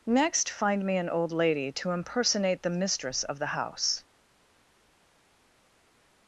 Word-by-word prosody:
"Next 285 +8 +4
find 205 -2 0
me 190 -1 0
an 175 -1 -2
old 170 0 -1
lady 160 -5 +1
to 180 - -3
impersonate 190 +1 +1
the 180 - -1
mistress 175 -8 -1
of 150 -1 -7
the 150 - -3
house. - - -1
180 Hz, 125 wpm, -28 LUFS, 165-200 Hz, -, Next